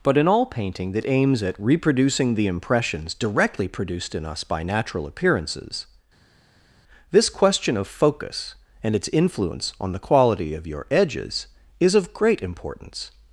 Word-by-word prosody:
But 140 +1 +3
in 150 +3 +5
all 225 +7 +4
painting 95 - -6
that 110 - -3
aims 135 -3 +3
at 95 0 -4
reproducing 135 -1 +2
the 105 -1 +1
impressions 90 -3 -2
directly 105 -3 0
produced 90 -2 -7
in 80 - -6
us 80 -1 -7
by 80 - -5
natural 105 +6 -3
appearances, - - -2 1.3
this 220 - +6
question 195 0 +2
of 100 -1 -3
focus 150 -1 -1 0.3
and 110 -1 0
its - - -2
influence 155 - 0
on 95 - -5
the 95 - -7
quality 110 - +3
of 80 +1 -10
your 75 -3 -9
edges - - 0 0.3
is 180 +3 +4
of 210 -1 +3
great 220 -1 +2
importance. 90 -1 -10
110 Hz, 155 wpm, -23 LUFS, 95-150 Hz, 1.3 s, this